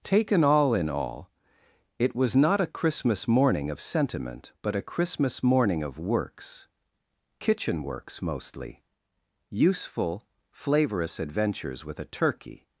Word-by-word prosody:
Taken 205 -3 +3
all 145 -2 +5
in 85 -8 +1
all 70 -1 -5 0.7
it 125 +1 +1
was 125 -2 +1
not 155 +9 +5
a 190 - +3
Christmas 135 - -1
Morning 115 - +3
of 75 - -6
sentiment 60 0 -4
but 105 -1 -2
a 100 - 0
Christmas 155 - -2
morning 120 -11 +3
of 70 -3 -8
works! - - -4 0.7
Kitchen 80 -3 0
works, 70 -1 -9
mostly! - - -7 0.7
Useful, 85 +7 0 0.2
flavorous 140 - 0
adventures 80 -4 -3
with - - -10
a - - -6
turkey! - - -3
120 Hz, 125 wpm, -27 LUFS, -, 0.7 s, all